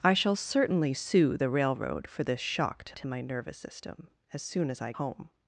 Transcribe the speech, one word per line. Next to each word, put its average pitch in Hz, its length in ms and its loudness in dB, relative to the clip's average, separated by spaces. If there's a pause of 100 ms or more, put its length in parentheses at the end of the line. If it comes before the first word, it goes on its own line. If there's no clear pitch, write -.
I 185 100 8
shall 202 220 2
certainly 180 580 2
sue 151 440 4
the 135 120 2
railroad 123 580 0
for - 160 -6
this 127 160 -2
shock - 460 -2
to - 120 -14
to - 120 -10
my 127 140 -4
nervous 123 380 -8
system - 500 -14 (240)
as 143 100 -8
soon 165 280 -2
as 127 120 -6
I 117 100 -6
home. - 380 -6 (160)